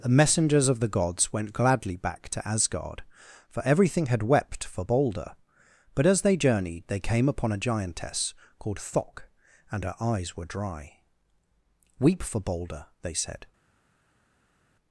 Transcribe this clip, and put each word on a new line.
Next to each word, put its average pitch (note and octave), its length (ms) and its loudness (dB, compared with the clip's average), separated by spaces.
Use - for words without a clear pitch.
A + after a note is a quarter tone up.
The B2 80 -2
messengers D3 580 6
of B2+ 120 2
the A#2 80 0
gods F2+ 440 0
went G#2+ 220 -4
gladly A#2+ 420 2
back F2+ 340 -8
to - 180 -6
Asgard, F2 560 -2
for - 160 -8
everything D#3+ 440 4
had A#2 160 0
wept B2+ 400 2
for - 200 -8
Balder; A#2 540 0
but C3+ 140 2
as F#3 140 4
they G3 160 4
journeyed F#2+ 500 0
they G2+ 140 -4
came A#2 260 2
upon B2 240 0
a G#2 60 0
giantess, G2+ 760 -6
called G2+ 180 -6
Thok, - 460 -6
and G2+ 100 -4
her F#2+ 160 -8
eyes A2 380 -4
were E2+ 80 -10
dry. E2+ 560 -10
"Weep F3+ 240 2
for - 160 -6
Balder," F2 480 -6
they E2+ 120 -8
said. - 340 -8